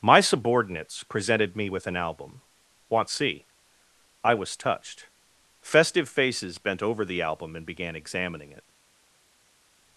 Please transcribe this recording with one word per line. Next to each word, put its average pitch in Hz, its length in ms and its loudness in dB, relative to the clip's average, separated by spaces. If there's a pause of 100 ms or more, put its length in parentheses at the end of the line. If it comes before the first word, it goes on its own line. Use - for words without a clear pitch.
My 123 160 10
subordinates 117 840 0
presented 104 520 0
me 104 140 -4
with 92 180 -6
an 90 120 -4
album... 82 440 -8 (480)
want 113 200 0
see! 95 380 -4 (760)
I 117 100 4
was 98 220 -2
touched." - 540 -6 (520)
Festive 160 460 4
faces 120 500 -2
bent 95 240 -4
over 107 240 -2
the 90 160 -4
album 80 360 -6
and 80 80 -12
began 85 320 -10
examining 78 560 -8
it. - 100 -20 (1300)